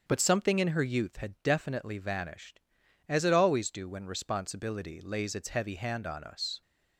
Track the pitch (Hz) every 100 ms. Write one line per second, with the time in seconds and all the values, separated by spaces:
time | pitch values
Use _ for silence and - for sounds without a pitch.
0 | - 135 - 190 202 190 180 160 131 123
1 | 107 - 107 - 143 156 - 127 104 104
2 | 98 98 85 - - _ _ _ _ _
3 | - 151 175 170 190 135 104 104 92 95
4 | 95 92 - 104 95 98 110 104 87 80
5 | 82 107 104 98 - 123 104 90 117 117
6 | 95 76 - - - - _ _ _